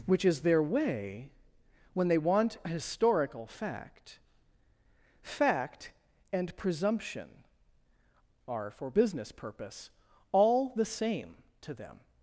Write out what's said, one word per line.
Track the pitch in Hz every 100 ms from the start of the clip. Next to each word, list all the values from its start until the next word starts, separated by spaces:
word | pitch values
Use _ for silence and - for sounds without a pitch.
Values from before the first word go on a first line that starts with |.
Which | - 185
is | 190 147
their | 170 160
way, | 151 247 302 120 101 101 131 - _ _ _ _ _
when | 185 175
they | 165
want | 156 202 226 -
a | 165
historical | 165 - - 226 190 139 120 113
fact. | - 208 120 - - - - _ _ _ _ _ _ _ _ _ _
Fact | - - 285 156 131 - - _ _ _ _
and | 185 175 -
presumption | 196 156 196 220 - 117 73 - - _ _ _ _ _ _ _ _ _ -
are, | 117 104
for | - 135
business | 139 233 160 107
purpose, | - 110 - 101 - - _ _ _ _
all | 190 220 247 269
the | 220
same | 220 - 220 180 85 82 _ _
to | -
them. | 120 98 - _ _